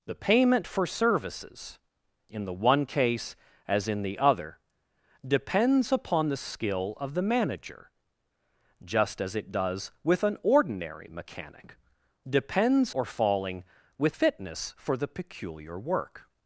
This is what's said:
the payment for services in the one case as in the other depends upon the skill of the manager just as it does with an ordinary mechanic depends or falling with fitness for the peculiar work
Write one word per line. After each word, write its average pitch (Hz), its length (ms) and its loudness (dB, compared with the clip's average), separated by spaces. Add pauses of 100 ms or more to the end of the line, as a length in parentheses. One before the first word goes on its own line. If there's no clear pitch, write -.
the 90 100 -6
payment 247 500 4
for 190 200 0
services - 920 -4 (500)
in 104 160 -6
the 92 80 -6
one 127 320 4
case 120 500 -2 (320)
as 101 200 0
in 104 140 -2
the 98 160 -4
other 92 420 0 (680)
depends 220 680 2
upon 160 380 0
the 139 80 -2
skill 98 600 -4
of 139 160 -6
the 175 80 -2
manager 190 720 -4 (920)
just 104 380 0
as 92 140 -4
it 101 160 -4
does 95 400 -2 (120)
with 175 200 2
an 208 180 0
ordinary 98 680 0
mechanic 80 680 -14 (520)
depends 214 640 2
or 127 140 0
falling 98 600 0 (340)
with 151 180 0
fitness - 680 -2
for 135 200 -2
the 139 120 -2
peculiar 80 680 -10
work 127 500 -6 (180)